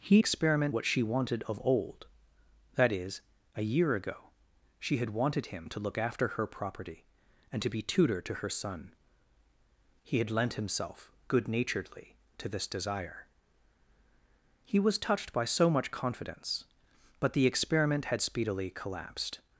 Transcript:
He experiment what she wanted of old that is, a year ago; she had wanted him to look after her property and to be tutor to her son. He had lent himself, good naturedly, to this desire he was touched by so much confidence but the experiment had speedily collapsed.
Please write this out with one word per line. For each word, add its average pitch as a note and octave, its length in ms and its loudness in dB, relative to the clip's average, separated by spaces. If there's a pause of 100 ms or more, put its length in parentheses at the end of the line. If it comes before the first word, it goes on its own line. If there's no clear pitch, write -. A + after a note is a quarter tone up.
He G#3+ 200 8
experiment D#3 580 4
what A#2 160 -2
she - 180 2
wanted A#2+ 460 0
of G#2 160 -2
old B2+ 420 2 (680)
that A#2+ 180 4
is, F#2 280 -6 (360)
a A2 60 -2
year C3+ 320 2
ago; - 340 -6 (500)
she C3 200 -2
had A#2 100 0
wanted B2+ 380 -2
him E2+ 220 -10
to G#2+ 120 -6
look G2+ 180 -4
after A#2 300 0
her G#2+ 180 -2
property F2 580 -10 (460)
and A2+ 100 -4
to A2 100 -2
be A2 120 -6
tutor A2+ 380 2
to - 140 -6
her G2+ 140 -4
son. F2+ 460 -8 (1080)
He - 160 0
had A2 120 0
lent A2+ 240 0
himself, - 560 -6 (160)
good A#2 220 2
naturedly, - 680 -4 (200)
to - 120 -8
this G2 180 -4
desire F#2+ 640 -6 (1300)
he - 160 2
was G3+ 200 2
touched - 340 -2
by A#2 120 0
so E3+ 260 4
much C#3 200 0
confidence - 720 -6 (540)
but C#3 140 2
the C3+ 140 6
experiment D3 580 2
had A#2 160 0
speedily G2 480 -2
collapsed. - 720 -8 (180)